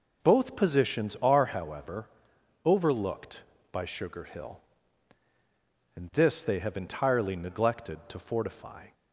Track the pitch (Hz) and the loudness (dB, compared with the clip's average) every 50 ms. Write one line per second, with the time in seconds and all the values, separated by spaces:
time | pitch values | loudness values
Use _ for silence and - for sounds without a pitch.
0 | _ _ _ _ _ 156 208 262 254 - - - 208 175 139 139 127 - - 120 | _ _ _ _ _ 6 6 6 4 -2 -2 -2 0 2 4 2 2 2 -2 -4
1 | 107 104 - - - 127 139 143 131 - - 95 85 76 76 73 - - 87 107 | -4 -4 -4 0 4 4 6 6 4 2 -2 -6 -6 -6 -10 -10 -10 -8 -10 -10
2 | 110 _ _ _ _ _ _ _ _ _ _ _ _ 160 185 202 170 156 135 113 | -10 _ _ _ _ _ _ _ _ _ _ _ _ 4 4 4 4 2 2 2
3 | 101 95 87 - - - - - - _ _ _ _ _ - 95 90 - - - | 0 -2 -4 -6 -10 -18 -18 -20 -20 _ _ _ _ _ -6 -6 -6 -6 -8 -8
4 | 98 87 - 87 82 - - 87 69 58 - - _ _ _ _ _ _ _ _ | -8 -8 -8 -12 -12 -10 -12 -12 -10 -12 -14 -16 _ _ _ _ _ _ _ _
5 | _ _ - _ _ _ _ _ _ _ _ _ _ _ _ _ _ _ _ - | _ _ -20 _ _ _ _ _ _ _ _ _ _ _ _ _ _ _ _ -14
6 | 90 87 - 147 165 151 - - - - 101 90 87 107 87 98 92 87 - - | -14 -2 2 4 4 4 4 0 -2 -2 -2 0 -2 -4 -4 -4 -6 -6 -4 0
7 | 135 135 127 120 104 95 95 87 85 90 87 - 113 113 117 - - - 80 78 | 2 2 4 2 2 0 -2 -4 -6 -8 -2 2 2 2 2 0 -8 -10 -12 -12
8 | - - - 98 - - 117 113 110 113 - - - - 110 98 98 98 _ _ | -12 -14 -14 -14 -8 -4 -4 -2 -2 -4 -8 -10 -16 -16 -16 -16 -20 -20 _ _
9 | _ _ | _ _